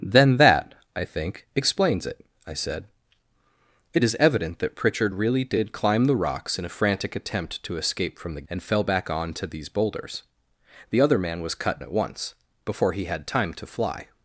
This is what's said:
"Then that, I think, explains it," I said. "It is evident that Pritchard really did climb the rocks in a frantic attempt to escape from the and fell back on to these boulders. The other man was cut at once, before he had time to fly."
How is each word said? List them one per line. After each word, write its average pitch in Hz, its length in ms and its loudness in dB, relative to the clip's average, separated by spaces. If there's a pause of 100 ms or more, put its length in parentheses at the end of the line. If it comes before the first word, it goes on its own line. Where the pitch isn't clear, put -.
"Then 127 340 6
that, 120 360 6 (220)
I 87 100 -4
think, - 480 -6
explains 139 540 0
it," - 180 -10 (220)
I 80 80 -10
said. 80 320 -6 (1040)
"It - 100 4
is 117 160 2
evident 113 380 2
that - 180 -4
Pritchard 104 380 0
really 113 320 0
did 110 300 -2
climb 110 320 2
the 139 100 4
rocks 73 420 -2
in 90 60 -6
a 87 60 -8
frantic 101 480 -2
attempt - 460 -6
to 87 120 -6
escape 80 420 -4
from 85 160 -8
the 71 160 -10
and 87 140 -6
fell 104 200 0
back 92 280 0
on 82 240 -4
to - 100 -4
these 78 240 -10
boulders. - 540 -4 (680)
The 113 120 2
other 143 180 4
man 87 220 -2
was 82 120 -4
cut - 280 -4
at 64 120 -12
once, - 420 -4 (320)
before 101 260 0
he 92 120 -6
had 80 200 -6
time 98 300 -2
to - 100 -12
fly." - 420 -6 (180)